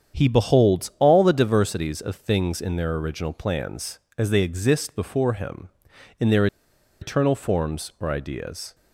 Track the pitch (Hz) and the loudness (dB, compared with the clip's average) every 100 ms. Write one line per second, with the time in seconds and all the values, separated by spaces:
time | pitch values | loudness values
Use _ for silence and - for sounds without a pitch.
0 | _ - 139 120 - 135 110 90 - _ | _ 0 4 4 4 4 6 2 -4 _
1 | 143 175 185 139 110 110 101 87 80 76 | 6 6 6 2 2 2 0 -2 -6 -6
2 | - 95 - 101 90 85 92 87 82 80 | -8 -8 -2 0 0 -4 -4 -2 -2 -4
3 | 80 78 82 - 107 82 50 52 - - | -6 -6 -8 -6 -4 -4 -6 -10 -14 -16
4 | _ - 107 104 90 90 107 147 - - | _ -6 0 2 0 -2 0 0 -2 -8
5 | - 135 131 104 - - - _ _ - | -6 -2 -2 -4 -10 -12 -20 _ _ -20
6 | - _ 113 107 101 _ _ _ _ _ | -20 _ 2 4 2 _ _ _ _ _
7 | - 147 139 135 - 90 78 78 - _ | -4 0 0 0 0 0 -2 -6 -10 _
8 | 82 71 69 64 50 78 - _ _ | -4 -4 -6 -10 -10 -12 -16 _ _